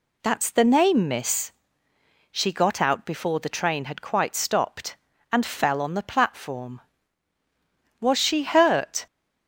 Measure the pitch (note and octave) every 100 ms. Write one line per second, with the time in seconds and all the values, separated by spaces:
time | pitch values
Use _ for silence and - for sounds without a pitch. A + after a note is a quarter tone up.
0 | _ _ A3 - - - A#3 C4+ F#4+ D4
1 | D#3+ B2 - - - _ _ _ _ _
2 | _ _ _ - G3 F3 F#3 - C#3+ C#3
3 | - D#3+ F3 D#3+ D#3 - F3 D3+ C3+ C#3+
4 | - G#3 D#3+ - - G3+ - - - -
5 | _ _ _ A#3+ A#3+ - D3 C#3 D3 F3+
6 | - - B3 - - B2+ B2 B2 _ _
7 | _ _ _ _ _ _ _ _ _ _
8 | A#3+ C4+ - D#4 C#4 D#4+ E4 D#3+ - -
9 | - _ _ _